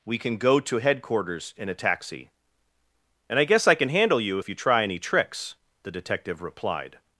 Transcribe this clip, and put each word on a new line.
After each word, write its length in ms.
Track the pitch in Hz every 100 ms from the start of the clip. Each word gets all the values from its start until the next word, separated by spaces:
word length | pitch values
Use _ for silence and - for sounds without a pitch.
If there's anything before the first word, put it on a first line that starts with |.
"We 120 | - 117
can 200 | 123 110
go 220 | 123 139
to 200 | - 117
headquarters 720 | 131 135 - 113 90 85 - -
in 120 | 95
a 60 |
taxi, 560 | 90 104 87 - 65 65 _ _ _ _ _ _ _ _ _ _
and 80 | 123
I 60 |
guess 240 | 147 220 208
I 80 | 165
can 140 | 165
handle 300 | 170 220 135
you 200 | 104 95
if 120 | 98
you 60 |
try 280 | 95 135 117
any 160 | 104 87
tricks," 580 | - 185 - - - - _ _
the 80 | 98
detective 520 | 90 - 98 - 82
replied. 560 | 85 - 104 80 69 - _